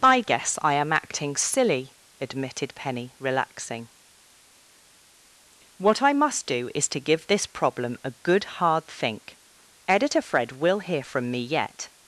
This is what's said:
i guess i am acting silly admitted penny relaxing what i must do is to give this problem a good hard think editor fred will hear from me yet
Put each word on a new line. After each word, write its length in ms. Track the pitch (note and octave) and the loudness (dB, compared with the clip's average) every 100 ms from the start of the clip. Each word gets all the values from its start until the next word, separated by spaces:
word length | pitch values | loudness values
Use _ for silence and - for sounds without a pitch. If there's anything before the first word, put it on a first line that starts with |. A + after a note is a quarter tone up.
i 180 | C4 B3+ | 6 4
guess 380 | A3 A#2+ - - | 2 0 0 -2
i 120 | D3+ | 0
am 180 | C#3+ D3 | 2 2
acting 440 | D#3 - - D3 C#3 | 0 -2 -6 -4 -2
silly 580 | - C4+ A#3+ C3 C3 - - - | -2 2 2 2 -4 -18 -20 -12
admitted 540 | C3 C#3 C3 - C3+ | -8 -6 -6 -6 -8
penny 400 | - C#3 B2 B2 - | -6 -6 -6 -8 -6
relaxing 720 | C3+ C3 - - - A#2 A#2 _ - _ - - _ _ _ - _ _ _ _ _ _ _ - - - | -2 -2 -2 -10 -10 -10 -12 _ -20 _ -20 -20 _ _ _ -20 _ _ _ _ _ _ _ -20 -20 2
what 260 | F#3+ A3 | 2 6
i 120 | C#4 | 4
must 320 | C#4+ D4 - - | 4 2 0 -2
do 240 | B2 B2 | -2 -2
is 140 | - - | -2 -2
to 100 | D3 | -2
give 260 | C#3 D#3+ - | 2 0 2
this 180 | G3+ - | 0 0
problem 520 | - C#3+ - A#2+ A#2+ | 0 0 0 -6 -4
a 80 | C#3 | -8
good 320 | - - F#3+ | -6 2 2
hard 440 | - - F3 D#3+ - | 0 -2 2 0 -2
think 500 | - B2+ G#2+ - - _ _ - _ - | -6 -4 -4 -14 -20 _ _ -20 _ 0
editor 340 | G3 C#4+ - | 2 4 0
fred 300 | - C#3+ A#2+ | 0 -2 -2
will 280 | C3 E3 G3+ | 0 0 2
hear 240 | F3+ D#3+ | -2 -4
from 280 | C3 C3+ B2 | -2 -4 -2
me 100 | B2 | -4
yet 500 | A#2+ D3+ G#2+ - - - | -2 -2 -2 -8 -16 -16